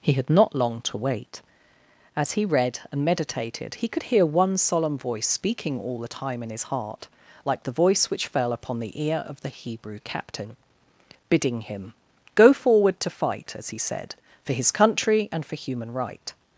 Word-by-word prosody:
He 150 - +3
had 130 +1 -2
not 200 0 +6
long 120 -3 -1
to 130 - -3
wait. 125 0 -5 0.7
As 145 -2 +2
he 210 - 0
read 125 - +1
and 140 0 -2
meditated, 160 -9 -3
he 230 - -3
could 330 +7 -5
hear 215 -8 +4
one 185 +4 +2
solemn 160 -5 +2
voice 120 -3 -3
speaking 180 - -1
all 125 -1 -7
the 120 - -8
time 125 -1 -7
in 115 - -9
his 110 +1 -4
heart, 110 -5 -7 0.4
like - - -2
the 130 0 -7
voice 190 +3 +5
which - - -3
fell 120 -1 -1
upon 120 +1 -6
the 115 +5 -8
ear 155 +1 -1
of 145 -2 -14
the 135 - -7
Hebrew 115 -5 -12
captain, - - -9 0.7
bidding 135 -8 +1
him 105 0 -11 0.4
go 235 +5 +11
forward 215 -8 +4
to - - -1
fight, - - -5
as - - -8
he - - -8
said, - - -3 0.3
for - - -2
his - - +5
country 215 0 +4
and 160 -2 -5
for 155 - -8
human 125 -6 -7
right. 125 -3 -7
140 Hz, 190 wpm, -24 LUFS, 120-180 Hz, 0.7 s, go